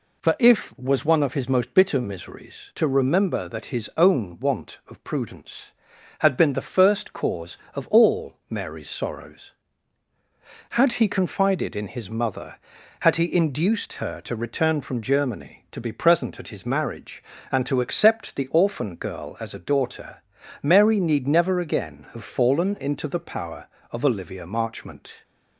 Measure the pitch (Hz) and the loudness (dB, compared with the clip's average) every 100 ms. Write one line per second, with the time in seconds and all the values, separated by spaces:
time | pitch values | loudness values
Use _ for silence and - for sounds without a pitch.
0 | _ _ - - 247 226 - - 127 135 | _ _ 0 6 6 6 0 -8 0 0
1 | 143 160 139 143 123 127 120 - 185 135 | 2 2 2 -2 0 0 4 2 4 0
2 | 107 92 - - - - - - 151 135 | -2 -8 -10 -14 -16 -20 -18 -2 2 2
3 | 131 175 196 123 90 - - 120 - - | 4 2 2 -2 -4 -8 -4 -6 -4 4
4 | 185 151 92 85 135 120 - - - 110 | 4 4 -2 -2 -2 -2 -6 -18 -18 -18
5 | - 147 113 95 - - - _ _ - | -6 -4 -4 -8 -16 -18 -20 _ _ -20
6 | - _ 151 127 156 135 - - 190 208 | -20 _ 0 4 2 2 -2 4 4 4
7 | - - 131 87 85 - - - 131 226 | -6 -4 -4 -4 -10 -14 -10 -10 2 6
8 | 208 98 73 _ _ 107 87 78 73 - | 6 2 -8 _ _ -6 -6 -8 -10 -6
9 | 90 73 73 76 - _ _ _ _ _ | -6 -6 -12 -18 -20 _ _ _ _ _
10 | _ _ _ _ - - _ - 262 - | _ _ _ _ -20 -20 _ 0 2 2
11 | 214 - 180 - 196 180 98 104 101 123 | 0 2 -2 0 0 0 -2 -4 -6 -8
12 | 98 113 117 98 78 - _ - - _ | -6 -2 -2 -4 -12 -16 _ -20 -20 _
13 | 170 156 170 175 156 135 180 226 - - | 0 2 0 2 0 0 0 0 -4 -6
14 | 101 82 - 110 120 - 160 156 - 123 | -6 -6 -6 -4 -4 0 0 0 -2 -6
15 | 110 139 139 95 71 - _ - 113 110 | 0 0 0 -6 -12 -20 _ -8 -8 0
16 | 165 170 113 - 98 98 123 139 135 80 | 2 2 0 -8 -14 -10 -4 -2 -2 -6
17 | - - - - - 135 123 127 123 - | -14 -18 -20 -20 -2 -2 0 -2 0 4
18 | 214 220 - - 131 165 202 - 107 85 | 4 4 -10 -8 0 2 2 0 -8 -6
19 | 107 82 76 87 110 101 87 143 127 - | -6 -6 -10 -10 -10 -10 -2 0 0 -6
20 | - - _ _ - - 143 185 214 220 | -14 -18 _ _ -20 -6 4 6 6 2
21 | 170 147 127 160 175 180 165 151 80 73 | 2 2 2 2 2 -2 0 -2 -2 -12
22 | 76 113 - - 123 143 190 202 139 143 | -14 -14 -8 0 2 2 0 -2 -4 -4
23 | 147 170 - - 87 80 - _ _ 120 | -4 -6 -6 -8 -6 -10 -14 _ _ 0
24 | 139 104 85 95 87 110 113 - - 71 | 0 0 -4 -10 -6 -4 -4 -6 -14 -14
25 | - - _ _ _ | -18 -20 _ _ _